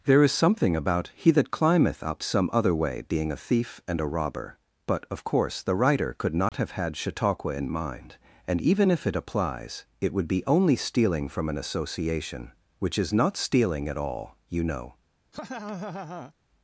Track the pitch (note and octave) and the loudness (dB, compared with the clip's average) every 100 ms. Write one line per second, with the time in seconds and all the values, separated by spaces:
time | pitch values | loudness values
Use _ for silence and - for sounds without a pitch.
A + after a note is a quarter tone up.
0 | - C#3 C#3+ - E3 A3 G2 D#2+ D2+ F2 | 6 6 6 6 2 4 2 2 2 0
1 | - - E3 D3+ B2 - D#3+ F3 G#2+ D2 | -2 2 4 4 2 0 2 4 4 2
2 | D#2+ D#2 - G#2 F2+ A#2 G2+ D#2+ D2+ A#1+ | -6 -6 -2 0 2 2 2 2 0 -2
3 | A1+ D#2+ D#2+ C#2+ - A#2+ A#2+ - - E2+ | -2 -2 0 -4 0 0 0 -8 -6 -4
4 | D2+ D#2+ D2+ B1+ G#1 - _ _ - F2 | -2 -2 -4 -6 -12 -16 _ _ -2 -2
5 | - F#2+ - C3+ D#2 - - F#2 C3 C3+ | -2 -10 -2 0 0 -2 -2 2 2 2
6 | C#2+ - G2 D#2+ F#2+ - A#2 - E2+ D#2+ | -2 -2 -2 0 0 -2 -4 -4 -6 -4
7 | - - G#2+ F#2 - C#2+ C2+ D#2+ D#2+ A#1 | -6 -2 -2 0 -4 -4 -4 -4 -6 -8
8 | - - _ - - F2 D3 F#3+ F#3+ F3 | -16 -20 _ -12 -4 0 2 4 4 2
9 | G#2 F2 - G#2+ E2+ B1 A1+ - - _ | 0 -4 -4 -2 -2 -4 -10 -14 -16 _
10 | F#2+ G2 D#2+ F#2 - D#3+ F#3 B2 - - | -2 -2 0 -2 2 2 4 2 0 2
11 | A2 D#2+ C#2+ - D#2 D2 - F2+ D2+ - | 2 2 -2 -4 -4 -4 -4 -6 -6 -4
12 | E2 D#2+ - C#2 A#1 _ _ _ F#2 - | -2 -2 -4 -10 -12 _ _ _ -2 0
13 | E2+ G#2+ D#3+ - - B2+ G#2+ D2+ C#2+ C#2+ | 0 2 2 -2 2 2 2 0 -4 -4
14 | C#2+ A1+ G#1+ _ _ E2+ E2 C2+ A#1+ - | -4 -6 -10 _ _ -2 -2 -4 -10 -18
15 | _ _ _ - G#3+ B3 G#3 G3 G3+ F3+ | _ _ _ -14 -10 -10 -8 -8 -8 -10
16 | D#3+ F3 C3+ _ _ _ | -10 -12 -14 _ _ _